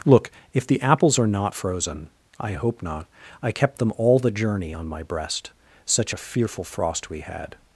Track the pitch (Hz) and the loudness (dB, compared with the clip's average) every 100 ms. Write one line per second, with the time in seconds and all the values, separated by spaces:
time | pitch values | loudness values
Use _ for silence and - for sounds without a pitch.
0 | 156 123 - - _ 131 - 135 131 156 | 8 6 6 -20 _ -4 0 0 4 4
1 | 165 131 110 101 101 - 95 90 85 76 | 6 4 2 2 -2 -2 -4 -2 -4 -6
2 | 78 _ _ - 107 78 117 117 87 78 | -12 _ _ -10 -6 -2 -2 -2 -8 -8
3 | 87 _ - - 120 - 139 - 117 - | -10 _ -20 -6 -6 0 0 2 -2 2
4 | 117 127 120 104 110 104 82 82 82 80 | 4 4 2 0 -2 -2 -4 -8 -8 -8
5 | 80 82 76 - - _ _ _ - - | -6 -6 -4 -8 -10 _ _ _ -2 -2
6 | 110 101 - 123 113 - 87 - 85 82 | -2 -6 -6 -2 -2 -4 -10 -2 -2 -2
7 | - 78 80 82 78 - _ | -8 -12 -10 -12 -12 -16 _